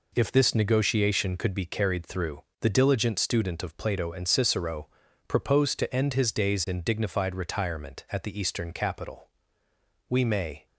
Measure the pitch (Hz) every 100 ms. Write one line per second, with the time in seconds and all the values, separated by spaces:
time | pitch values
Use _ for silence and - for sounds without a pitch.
0 | _ - 113 131 127 113 104 110 107 110
1 | 104 101 95 92 107 95 87 - 101 90
2 | - 92 82 71 _ _ 110 113 135 127
3 | 120 101 - 120 95 82 82 - 110 92
4 | 85 85 90 - 123 101 85 78 - _
5 | _ _ _ 117 - 143 143 - 120 127
6 | 139 123 117 - 101 101 95 90 85 110
7 | 110 - 95 90 87 - 90 80 69 67
8 | - 98 104 98 92 - 85 - 101 -
9 | 80 - - _ _ _ _ _ _ _
10 | _ 127 123 104 82 73 _